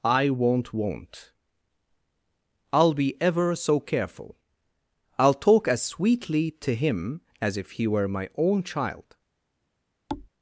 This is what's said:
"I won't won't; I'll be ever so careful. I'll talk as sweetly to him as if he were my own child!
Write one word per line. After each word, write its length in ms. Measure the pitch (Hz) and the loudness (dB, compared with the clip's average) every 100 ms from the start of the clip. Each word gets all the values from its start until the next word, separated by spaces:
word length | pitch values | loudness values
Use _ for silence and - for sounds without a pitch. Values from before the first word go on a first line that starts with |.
"I 280 | 117 127 139 | 2 2 2
won't 420 | 127 120 123 120 | 2 2 2 -2
won't; 580 | 110 104 65 - - - _ _ _ _ _ _ _ _ _ _ _ _ _ _ | -4 -4 -6 -14 -20 -20 _ _ _ _ _ _ _ _ _ _ _ _ _ _
I'll 220 | 143 165 | 4 4
be 260 | 147 139 - | 4 -2 0
ever 340 | 175 170 175 | 0 2 0
so 240 | 170 - 151 | 0 0 0
careful. 560 | - 143 92 - - - _ _ _ _ _ _ _ - | 0 -4 -4 -8 -18 -20 _ _ _ _ _ _ _ 2
I'll 160 | 135 | 2
talk 320 | 135 - 214 175 | 4 4 4 4
as 160 | 123 | -2
sweetly 680 | - - 202 240 - 156 160 - | -4 -2 0 0 0 -2 -2 -4
to 120 | - | -4
him 480 | 117 151 98 92 156 _ _ | -2 0 -2 -4 -8 _ _
as 160 | 107 | -4
if 160 | 98 95 | -4 -8
he 140 | - | -4
were 220 | 110 104 101 | 0 0 0
my 240 | 98 95 | -4 -6
own 280 | - 170 202 | -2 0 0
child! 520 | 180 151 113 76 _ _ _ _ _ _ _ _ _ _ _ 294 - _ | -4 -4 -4 -6 _ _ _ _ _ _ _ _ _ _ _ -14 -14 _